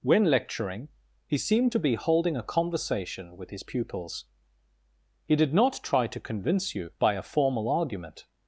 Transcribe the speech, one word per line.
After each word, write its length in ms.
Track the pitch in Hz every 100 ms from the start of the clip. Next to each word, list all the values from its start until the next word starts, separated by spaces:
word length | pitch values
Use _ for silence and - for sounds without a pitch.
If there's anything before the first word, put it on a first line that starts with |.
When 220 | 123 196
lecturing, 640 | 196 131 - - 98 98 147 _ _ _ _
he 100 | 143
seemed 360 | - 220 254
to 80 | 220
be 160 | 151
holding 420 | 110 - 165 170 139
a 60 |
conversation 960 | - - 170 165 - 110 92 - 87 90
with 140 | 92
his 140 | 98
pupils. 600 | - 123 113 98 85 - - _ _ _ _ _ _ _ _ _
He 100 | -
did 180 | 151 151
not 280 | 160 254 -
try 240 | - 131 117
to 140 | 120
convince 520 | - 107 101 131 -
you 180 | 104 85 _
by 140 | 107
a 80 | 98
formal 460 | - - 135 123 110
argument. 560 | 156 156 101 82 - - _